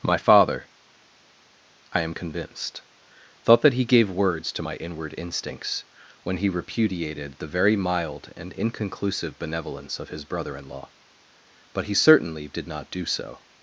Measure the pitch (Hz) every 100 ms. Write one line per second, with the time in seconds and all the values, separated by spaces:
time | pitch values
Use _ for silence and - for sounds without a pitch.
0 | - 87 - 104 82 65 - _ _ _
1 | _ _ _ _ _ _ _ _ _ 90
2 | 82 85 85 78 - - - - _ _
3 | _ - - _ - 117 139 123 120 120
4 | 104 90 98 82 - - 80 78 85 80
5 | 80 - 87 - - - - - - -
6 | - - - 90 98 87 - - 107 90
7 | 78 76 71 67 78 87 101 107 90 90
8 | 82 73 - - 87 - 113 - 101 -
9 | 101 - 80 - 80 82 78 67 69 -
10 | 76 80 73 85 76 69 69 67 - _
11 | _ _ _ _ _ _ _ 98 87 101
12 | - 156 85 80 73 - 76 76 78 92
13 | 87 - 53 64 _ _